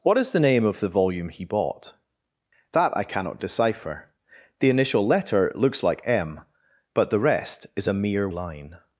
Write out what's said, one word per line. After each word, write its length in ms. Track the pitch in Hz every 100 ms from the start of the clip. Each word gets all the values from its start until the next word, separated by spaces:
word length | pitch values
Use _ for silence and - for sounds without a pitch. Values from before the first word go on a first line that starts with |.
What 140 | 170 226
is 140 | 247
the 80 | 180
name 260 | 143 123
of 140 | 110 98
the 100 | 101
volume 400 | 95 92 90 85
he 160 | -
bought?' 480 | 90 104 80 - - _ _ _ _ _ _ _ _
'That 240 | 156 170 -
I 80 |
cannot 340 | 101 101 92 -
decipher. 720 | 95 - 113 107 80 73 - _ _ - _ _
The 100 | 131
initial 360 | 131 135 113 104
letter 460 | 185 190 101 92
looks 280 | - 127 -
like 180 | 90 82
"M", 360 | - 113 80 76 - _ _ _ _
but 160 | 113 98
the 80 | 107
rest 480 | 139 101 - - - -
is 100 | 101
a 60 |
mere 360 | 98 104 101 101
line. 480 | 87 87 73 73 85 _